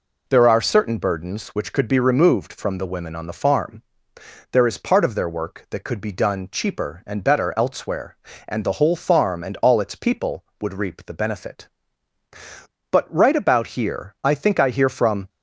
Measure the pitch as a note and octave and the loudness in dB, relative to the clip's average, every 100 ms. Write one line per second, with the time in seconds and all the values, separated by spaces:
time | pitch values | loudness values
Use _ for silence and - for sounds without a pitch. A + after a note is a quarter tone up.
0 | _ _ _ B2+ A#2+ A2+ - G#3 - A2 | _ _ _ 4 6 4 4 2 2 -2
1 | G2 E2 F2+ G#2 - G#2 - - A2+ C3 | -2 -2 -4 -8 -6 -6 -2 -2 0 2
2 | B2 B2+ F3 A2+ - - G2+ F#2+ F#2 F2+ | 2 4 4 2 -4 -8 -6 -4 -6 -6
3 | E2+ E2 E2 E2+ C#3 C3 - G#2 _ _ | -8 -10 -10 -2 0 0 -2 -14 _ _
4 | _ - - - _ C3 A#2+ - - G3 | _ -20 -20 -20 _ 2 2 -2 0 2
5 | E3 G#2 F2 E2 E2 - _ G2+ - G#2+ | 2 -2 -4 -6 -8 -10 _ -10 -6 -6
6 | G#2 F#2 A2 G2 F#2 - G#3 F3 D2+ E2 | -6 -2 -2 -2 -6 -6 -6 -4 -8 -8
7 | - G#2 A2 D3 F2+ - C3 - - E2 | -10 -4 0 0 0 -2 -4 -4 -8 -8
8 | - _ - - - A2 G2 F#2+ D#3 E3+ | -8 _ -20 -20 -8 -4 -2 0 0 0
9 | - E3 G#2+ F2 E2+ G2 B2 A#2 G2+ - | 2 2 2 -2 -6 2 4 4 0 -2
10 | - - F2+ D2 _ _ G#2 F#2 G2 E2 | -2 -2 -4 -6 _ _ -6 -4 -6 -6
11 | - F2 G#2+ G#2+ - - - _ _ _ | -16 -6 -4 -4 -10 -14 -20 _ _ _
12 | _ _ _ - - - - _ _ F3+ | _ _ _ -20 -20 -20 -20 _ _ 2
13 | - D#3+ A#3+ D4+ F3 B2 A2+ - G#2 C#2+ | 2 4 4 4 2 2 0 -4 -2 -4
14 | G2 _ C#3 D3+ G#3 G3 C#3 G#2+ C3+ - | -10 _ 0 2 2 2 0 2 0 2
15 | A#2 G2+ F#2+ _ | 0 0 -8 _